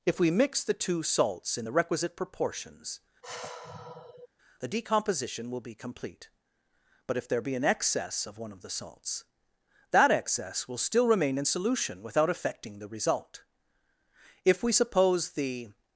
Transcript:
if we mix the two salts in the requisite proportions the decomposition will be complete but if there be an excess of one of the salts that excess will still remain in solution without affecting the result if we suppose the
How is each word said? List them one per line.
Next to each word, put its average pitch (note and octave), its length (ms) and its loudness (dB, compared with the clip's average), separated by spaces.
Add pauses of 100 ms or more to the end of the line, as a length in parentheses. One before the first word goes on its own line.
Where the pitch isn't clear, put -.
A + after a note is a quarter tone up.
if E3+ 140 0
we E3 120 6
mix C4 320 2
the A3 100 0
two E3+ 300 -2
salts - 540 0
in A2+ 100 -6
the A2+ 80 -6
requisite E3 440 0
proportions - 840 -6 (1600)
the B2 80 -6
decomposition F3+ 840 -2
will B2 100 -4
be A#2 160 -12
complete - 520 -10 (800)
but B2 100 -2
if B2 120 -4
there A#2+ 120 2
be C3 140 -4
an B2+ 100 -2
excess C3 640 -2
of G#2 100 -14
one A2 160 -10
of F#2 100 -18
the G2 80 -14
salts - 540 -10 (680)
that B3 180 8
excess G#2+ 580 -2
will B2 100 -6
still A#3+ 280 2
remain D#3+ 320 4
in C#3+ 80 0
solution F3+ 580 -2
without D3+ 280 2
affecting A#2 480 -6
the G2+ 100 -10
result A2 560 -4 (1000)
if F#3 200 4
we A#3+ 80 2
suppose F#3 600 4
the B2 400 -4 (240)